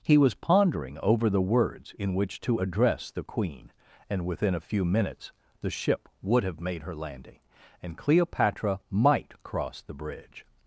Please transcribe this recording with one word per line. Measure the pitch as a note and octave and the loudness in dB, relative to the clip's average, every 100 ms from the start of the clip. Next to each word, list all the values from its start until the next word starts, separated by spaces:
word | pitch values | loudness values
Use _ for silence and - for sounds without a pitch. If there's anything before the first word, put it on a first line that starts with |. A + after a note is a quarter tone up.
He | - D3 | 6 6
was | C3+ | 6
pondering | - - F#3+ G3 F#2+ C2+ C#2+ | 2 2 4 4 0 -6 -2
over | G2 A2+ A2+ | 2 4 4
the | F#2+ | 2
words | F#2 B2 A2+ B2 - - | 4 2 2 -4 -18 -6
in | G2 | -2
which | F#2 G2 - | 0 -2 -4
to | - A2 | -2 0
address | F#2 E2+ A#2+ D#2 - | 0 2 0 0 -6
the | - | -10
Queen, | D2+ - F#2+ C2+ A1+ _ _ - _ | -6 -4 -4 -6 -20 _ _ -20 _
and | G2 F2 | -4 -4
within | E2+ G2+ | -2 0
a | F2 | 0
few | - G#2 | -2 -2
minutes | F2 G#2 F#2 C2 - _ _ _ | 2 2 0 -6 -20 _ _ _
the | F#2+ | -6
ship | - - - - _ | -4 -2 -2 -4 _
would | F#2+ A#2+ | 0 0
have | G2 D#2+ | 0 -4
made | F2 F2 | -6 -6
her | D#2 | -8
landing, | D#2 D#2 C2+ C#2 - _ _ - _ | -8 -8 -10 -18 -20 _ _ -20 _
and | F2+ D#2+ | -12 -6
Cleopatra | - E3+ E3+ - A2 - G#2 F#2+ _ | 0 2 2 0 0 0 -4 -4 _
might | F#2+ C3 C3+ - - | 2 2 2 -4 -20
cross | - F2+ C2+ - | -8 -6 -6 -8
the | - | -14
bridge. | C#2+ D2+ C#2 C#2 - - _ | -10 -8 -10 -16 -20 -20 _